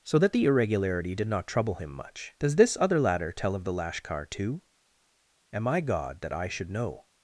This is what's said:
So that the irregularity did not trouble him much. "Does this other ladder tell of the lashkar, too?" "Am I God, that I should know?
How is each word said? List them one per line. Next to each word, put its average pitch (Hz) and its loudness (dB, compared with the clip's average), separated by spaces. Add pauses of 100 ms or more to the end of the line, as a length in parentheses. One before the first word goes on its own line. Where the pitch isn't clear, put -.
So - 2
that 196 4
the 233 2
irregularity 98 2
did 107 -2
not 101 -2
trouble 110 -2
him 76 -10
much. - -14
"Does 147 0
this 226 6
other 180 4
ladder 87 2
tell 98 -2
of 92 -6
the 92 -2
lashkar, 82 -6
too?" 117 -4 (880)
"Am 110 -2
I 170 0
God, 80 -4
that 78 -6
I 87 -4
should 90 -6
know? 107 -6 (180)